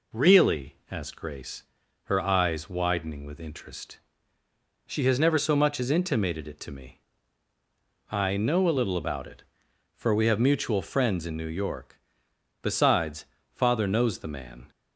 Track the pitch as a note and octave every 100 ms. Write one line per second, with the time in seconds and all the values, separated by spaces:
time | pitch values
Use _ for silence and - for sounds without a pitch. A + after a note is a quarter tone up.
0 | _ A2 D#3+ G3 A#2+ D#2 C2+ _ _ F2
1 | D#2 - E2 C#2 C#2 - _ _ _ _
2 | - G2 F2+ F#2+ F2 E2 - F2+ F2 F2
3 | D#2+ D2 D2 D2 D#2+ D2+ - - - -
4 | _ _ _ _ _ _ _ _ - -
5 | C3 B2+ D#3+ D#3 - D3 D3 - B2 D#3+
6 | F3+ A#2+ F#2 D#2+ D2+ - - C#2 C2 -
7 | _ _ _ _ _ _ _ _ _ _
8 | _ G#2 F#2+ G2+ A2+ F3 F3+ C#3 G#2+ F2+
9 | D#2+ C#2+ B1 B1+ _ _ _ _ _ _
10 | A#2 G#2+ A2+ G#2+ B2+ C#3 - G#2 F#2 C#3
11 | A#2+ F#2 E2 D#2 D#2+ E2 G2 C#2 - -
12 | _ _ _ _ _ _ G#2+ - C#3 G2+
13 | D#2+ D#2 - _ _ - B2 A#2 G2+ G#2+
14 | A#2+ F#2 D#2+ C#2+ B1 B1 B1+ _ _